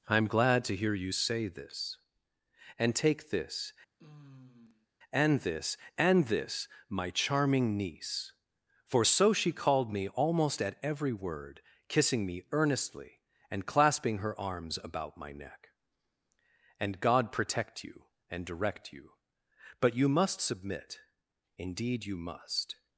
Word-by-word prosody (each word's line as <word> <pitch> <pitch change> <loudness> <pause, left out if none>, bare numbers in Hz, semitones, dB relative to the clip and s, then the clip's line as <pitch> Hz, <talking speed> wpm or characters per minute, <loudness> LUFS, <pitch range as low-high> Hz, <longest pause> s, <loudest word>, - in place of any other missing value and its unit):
I 110 - +5
am 110 0 +3
glad 120 +3 +4
to 105 - -1
hear 105 +2 -1
you 95 -2 -4
say 115 +1 +1
this: 90 - -8 0.8
and 115 0 +1
take 155 0 +2
this, 420 +1 -4 1.4
and 145 0 +4
this, 80 - -3 0.2
and 180 -1 +6
this, 110 - -2 0.2
my 90 -2 -3
charming 135 -4 +2
Niece! 95 -6 -5 0.5
(for 115 -4 +3
so 195 - +8
she 180 -3 +2
called 135 -7 +2
me 100 -1 -3
almost 150 - +1
at 100 - -3
every 145 -2 -2
word, 80 -9 -9 0.3
kissing 130 -8 +3
me 90 0 -7
earnestly, 145 -3 -1 0.3
and 95 -2 -7
clasping 145 -6 +4
her 105 +2 -5
arms 90 -5 -5
about - - -8
my 70 0 -12
neck:) 70 -1 -17 1.1
and 100 -3 -4
God 120 -2 +4
protect - - -3
you, - - -17 0.2
and 90 0 -7
direct 85 -1 -5
you! - - -19 0.7
But 120 -2 +4
you 135 +3 +3
must 175 +7 +2
submit: 95 +1 -4 0.6
indeed 110 +6 -4
you 100 -2 -6
must. 85 -1 -5
115 Hz, 135 wpm, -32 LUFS, 95-145 Hz, 1.4 s, so